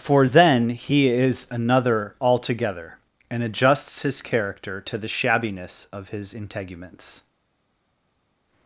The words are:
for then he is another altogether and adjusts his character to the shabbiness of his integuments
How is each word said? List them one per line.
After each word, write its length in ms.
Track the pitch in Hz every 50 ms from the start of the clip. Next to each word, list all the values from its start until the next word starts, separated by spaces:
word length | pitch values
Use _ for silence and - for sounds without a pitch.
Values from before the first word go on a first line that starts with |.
for 240 | - - 143 139 135
then 460 | 127 117 160 180 165 135 120 117 117
he 400 | 120 120 - - 139 143 139 131
is 360 | 120 123 131 131 127 - - -
another 640 | 120 117 117 117 127 131 120 123 113 110 104 101 - _
altogether 760 | 131 123 123 120 - - 123 110 117 107 92 87 82 82 - _ _ _ _ _ _ _
and 140 | - 120 120
adjusts 600 | 113 104 - 127 131 143 139 - - - - -
his 180 | 143 127 -
character 580 | - - - 117 104 98 95 - - 101 92 98
to 180 | 98 - -
the 120 | 107 101 -
shabbiness 800 | - - - 123 113 113 113 110 98 90 90 87 - - - _
of 180 | - 101 98 -
his 240 | - 104 101 101 -
integuments 880 | 113 107 92 - 107 95 90 90 85 90 85 - - - - - - _ _ _ _ _ _ _ _ _ _ _ _ _ _ _ _ _ _ _ _ _ _ _ _ _ _ _ _ _